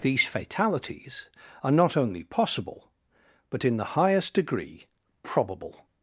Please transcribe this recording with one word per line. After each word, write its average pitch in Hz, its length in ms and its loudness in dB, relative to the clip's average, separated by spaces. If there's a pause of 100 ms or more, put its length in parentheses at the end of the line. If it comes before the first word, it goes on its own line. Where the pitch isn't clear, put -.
These 135 240 2
fatalities - 1040 -4 (320)
are 135 120 2
not 170 240 6
only 98 260 0
possible - 680 -4 (600)
but 131 140 -4
in 120 140 2
the 107 200 -2
highest 190 340 2
degree - 540 -4 (380)
probable. 95 640 -4 (140)